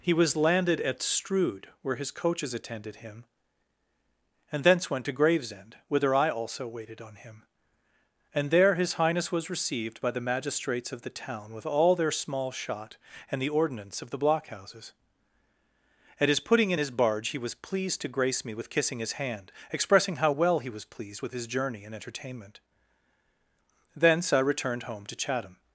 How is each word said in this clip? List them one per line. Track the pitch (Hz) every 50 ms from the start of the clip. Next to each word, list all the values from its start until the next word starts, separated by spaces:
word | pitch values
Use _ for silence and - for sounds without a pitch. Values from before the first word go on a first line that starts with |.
| _
He | 175 170
was | 160 170 160 -
landed | 156 151 160 175 185 180 175 165 -
at | - 139 - - -
Strood, | - - - - - 190 190 180 135 101 95 - - - _ -
where | 135 127
his | 120 143 -
coaches | - - - 170 170 - - 127 120
attended | 113 - - 120 110 104 110 104
him, | - 120 110 104 113 120 _ _ _ _ _ _ _ _ _ _ _ _ _ _ _ _ _ _ _ _ _ _ _ _ _
and | - 147 131
thence | 175 185 175 - -
went | 147 131 117
to | -
Gravesend, | 131 127 147 160 170 156 127 110 104 95 95 110 - - _ _
whither | 147 139 139 135 135
I | 135 151
also | 160 123 117 117 110 - - 131
waited | 117 117 117 110 110 113 107
on | 113 107 107
him, | - - 117 110 107 _ _ _ _ _ _ _ _ _ _ _ _ _ _ _ _ _ _ -
and | 147 143 143
there | 156 175 190 202 180
his | 165 180 170 -
Highness | - 165 160 170 175 175 -
was | 185 165 160 -
received | 180 - - - 143 120 110 113 - -
by | - 123
the | 117 123
magistrates | 120 123 123 131 135 147 - - - 139 120 123 123 -
of | 131 120
the | - 127
town | - - - - 123 107 104 110
with | 110 110 -
all | 156 143 147 165 175 180
their | 165 165 156
small | - - - - 143 135 131 131
shot | 127 - - - 110 104 107 - - _ _ - - - - -
and | - 131
the | 131 143
ordnance | 151 151 165 156 131 107 101 101 - -
of | 139 120
the | - 127
blockhouses: | 139 147 156 156 - - 113 98 98 - - 113 - - _ _ _ _ _ _ _ _ _ _ _ _ _ _ _ _ _ _ _ _ _ _ _ _ - -
at | 147 143
his | 147 -
putting | - - 233 226 220 190
in | 180 156
his | 147 139
barge | 123 123 123 110 107 110 113 -
he | - 135
was | 120 120 -
pleased | _ - - 190 190 190 185 - -
to | - 135
grace | 120 135 127 131 123 - -
me | 123 107
with | 110 117 -
kissing | - 151 135 - 139 117
his | 113 -
hand, | - - 139 127 113 101 92 - _ - - -
expressing | - 139 - - 202 190 - - 170
how | 127 156 156
well | 143 143 165 180 175 147
he | 120 131
was | 107 107 -
pleased | _ - - 110 101 104 -
with | - 117
his | 117 123 117
journey | 113 120 131 135 135 120 101 101
and | 107 110
entertainment; | 104 - 123 107 - - 131 127 120 101 101 _ - _ _ _ _ _ _ _ _ _ _ _ _ _ _ _ _ _ _ _ _ _ _ _ _ _ _ _
thence | 143 165 165 160 170 175 - 151
I | 135
returned | 135 139 143 - - 131 120 120
home | 117 127 113 104 104
to | - -
Chatham. | - - - 135 120 107 185 180 _ _ _